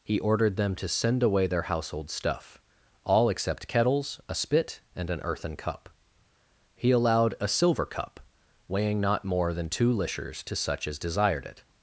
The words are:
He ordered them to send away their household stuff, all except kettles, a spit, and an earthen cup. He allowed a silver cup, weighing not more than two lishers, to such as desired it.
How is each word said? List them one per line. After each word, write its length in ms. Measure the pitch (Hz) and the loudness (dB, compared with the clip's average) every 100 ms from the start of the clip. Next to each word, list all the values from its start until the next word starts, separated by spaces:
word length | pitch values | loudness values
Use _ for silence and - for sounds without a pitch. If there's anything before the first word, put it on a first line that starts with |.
He 160 | - 107 | -2 0
ordered 360 | 107 107 110 | 2 2 2
them 200 | 98 101 | 2 0
to 120 | 92 92 | 0 -4
send 360 | - 117 123 | 0 0 2
away 240 | 117 98 92 | 4 4 2
their 160 | 90 | 0
household 460 | - 82 - 78 76 | 0 -2 -2 -8 -6
stuff, 500 | - 80 - - - _ _ _ _ | -4 -2 -4 -10 -20 _ _ _ _
all 240 | - 101 117 | 2 4 4
except 380 | 90 - 80 - | 0 -4 -4 -2
kettles, 520 | 120 117 143 143 - - | 2 2 2 -2 -12 -8
a 80 | |
spit, 460 | - - 151 - - _ | -6 0 0 0 -10 _
and 160 | - 87 | -8 -4
an 100 | 85 | -4
earthen 360 | - 78 80 78 | -4 -4 -6 -6
cup. 320 | - - - _ _ _ _ _ _ _ _ | -6 -8 -16 _ _ _ _ _ _ _ _
He 160 | _ 123 | _ 2
allowed 440 | 123 117 113 117 - | 4 4 4 2 0
a 60 | 104 | -4
silver 380 | - 175 139 | 2 2 2
cup, 360 | 76 - - - - _ _ _ - | -2 -6 -8 -12 -20 _ _ _ -4
weighing 340 | 98 107 104 | 0 0 2
not 240 | 98 104 | 2 0
more 280 | 95 90 87 | 0 0 0
than 160 | 85 82 | 0 -4
two 240 | - 120 | 2 2
lishers, 500 | 113 82 - 71 67 | 2 -2 -4 -8 -12
to 100 | - | -8
such 320 | 101 - 73 - | -6 -4 -4 -6
as 120 | 76 | -6
desired 460 | 85 90 104 73 | -4 0 0 0
it. 180 | - - _ _ | -6 -18 _ _